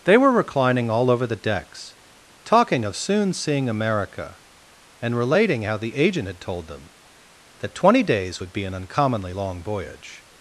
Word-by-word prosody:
They 185 +5 +8
were 275 +2 +6
reclining 125 - +2
all 120 +3 +2
over 125 +1 +1
the 115 - -4
decks, - - -6 0.5
talking 225 - +4
of 100 -2 -6
soon 200 -2 0
seeing 140 -5 -1
America, 110 -3 -4 0.6
and 120 0 -3
relating 145 - +2
how 110 +1 -3
the 115 +1 -7
agent 160 - +1
had 95 -2 -12
told 90 -3 -9
them, 85 - -17 0.7
that - - -9
twenty 205 +9 +6
days 90 - -2
would 95 -1 -12
be 105 - -4
an 95 -1 -8
uncommonly 95 0 -2
long 95 -2 -7
voyage. 105 -1 -10
120 Hz, 165 wpm, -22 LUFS, 100-155 Hz, 0.7 s, They